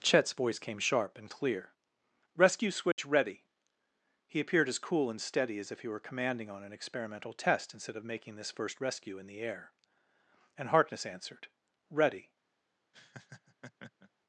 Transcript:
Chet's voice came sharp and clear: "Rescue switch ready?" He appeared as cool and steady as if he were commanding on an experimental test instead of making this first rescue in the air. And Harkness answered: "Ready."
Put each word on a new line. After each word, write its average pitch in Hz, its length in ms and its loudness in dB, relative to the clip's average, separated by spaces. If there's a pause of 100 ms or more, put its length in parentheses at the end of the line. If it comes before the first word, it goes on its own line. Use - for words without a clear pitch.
Chet's - 320 6
voice 123 260 0
came 107 200 -8
sharp 107 400 2
and 107 100 -14
clear: 113 440 -2 (640)
"Rescue 185 360 6
switch - 340 0
ready?" 139 400 2 (800)
He - 140 -4
appeared 151 280 4
as 123 120 -2
cool 147 320 0
and 110 100 -8
steady 120 380 0
as 101 120 -8
if 117 100 -10
he 120 80 -6
were 107 100 -4
commanding 127 500 -4
on 98 140 -12
an 101 100 -14
experimental 110 600 -8
test - 380 0
instead 110 240 -10
of 110 80 -8
making 113 320 -8
this 107 140 -10
first - 320 -6
rescue 117 380 -4
in 95 80 -12
the 101 140 -14
air. 107 340 -6 (840)
And 135 120 -6
Harkness 151 360 4
answered: - 420 -12 (420)
"Ready." 143 400 2 (2000)